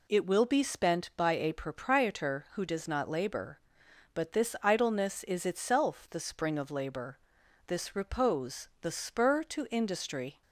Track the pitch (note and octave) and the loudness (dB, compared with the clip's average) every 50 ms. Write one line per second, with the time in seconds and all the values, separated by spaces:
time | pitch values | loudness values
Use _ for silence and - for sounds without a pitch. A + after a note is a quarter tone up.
0 | _ _ G#3 G#3 F#3 F3+ F#3+ G#3 A#3+ A#3+ C#4+ C#4 C4+ - - - - F3 E3+ F3 | _ _ 2 2 4 4 4 4 6 6 4 2 2 0 -2 2 2 4 4 2
1 | - - _ - E3+ E3+ E3 C3+ C3 D#3+ D#3 - - D#3+ - - - - C4 C#4 | 0 -6 _ 0 2 2 2 2 0 -2 -2 -4 -8 -10 -10 -6 0 2 4 4
2 | B3+ G#3 - - D#3+ C#3+ C3+ C#3 - - - - F#3+ E3 E3+ D#3+ - E3 D#3 C#3+ | 4 2 -2 -2 -2 -2 -2 -4 -8 -8 -6 -6 -4 -2 -4 -4 -2 -2 -2 -2
3 | C3+ - D#3 E3 F#3+ G#3 - A2 F#2 - D3+ _ _ _ _ _ - - - - | -2 -2 -2 -2 -2 -2 -4 -4 -6 -6 -12 _ _ _ _ _ -20 -20 -20 -20
4 | - _ _ E3 E3 - - G#3+ A3+ - - - - G3+ G#3+ A3 A#3+ A#3 A3 G3+ | -20 _ _ -4 -4 0 0 0 0 0 -2 0 4 4 4 6 4 2 2 0
5 | G3 G3 - - - - F3+ F3 - F3+ E3+ - - - A#3+ C#4 D#4 G3+ - - | 0 -2 -4 -8 -6 -4 -4 -2 -2 -4 -4 -4 0 2 2 2 2 0 -2 -6
6 | - _ - E3 - - - - E3 D#3 D#3 D3+ C#3 C#3 D3 C#3 C3+ C3+ C3+ C3 | -18 _ -8 -8 -8 -8 -6 -4 -2 -2 0 -2 -4 -4 -4 -4 -4 -4 -6 -6
7 | A#2+ C3+ C3 _ _ _ _ _ _ _ _ _ _ - - E3+ - - - G3 | -8 -8 -12 _ _ _ _ _ _ _ _ _ _ -4 -4 -4 -4 -6 -6 -6
8 | G3 _ - A#3+ B3+ A#3+ F3 C#3 B2+ A#2+ - - - _ _ _ - E3 - - | -6 _ 0 2 4 4 4 2 -2 -6 -8 -12 -14 _ _ _ -6 -6 -6 -6
9 | - - _ - A#3 C4 C#4+ D4+ D#4+ _ - D4+ - - - A#3 A3+ G3 F#3 - | -8 -6 _ 4 4 4 4 2 0 _ -6 -6 -4 -2 0 -2 0 0 -2 -4
10 | - - - C3+ B2 C3+ - _ _ _ | -6 -6 -6 -6 -6 -6 -8 _ _ _